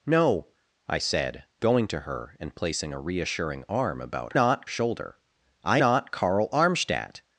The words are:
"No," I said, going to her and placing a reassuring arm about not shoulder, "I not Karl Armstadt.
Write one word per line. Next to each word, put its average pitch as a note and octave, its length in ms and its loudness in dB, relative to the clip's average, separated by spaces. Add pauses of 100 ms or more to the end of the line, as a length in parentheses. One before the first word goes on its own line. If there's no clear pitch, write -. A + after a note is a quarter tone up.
"No," D3 420 2 (400)
I D#2+ 100 -2
said, C#2+ 480 -2 (140)
going A2+ 300 4
to D#2 120 -4
her B1 380 -8
and D#2 160 -10
placing E2 380 -4
a C#2 60 -8
reassuring D#2+ 680 -4
arm G2 320 -2
about B1 320 -8
not C3 320 2
shoulder, A#2 520 -4 (460)
"I A2+ 160 4
not B2+ 320 4
Karl G2+ 420 2
Armstadt. C3 720 0 (160)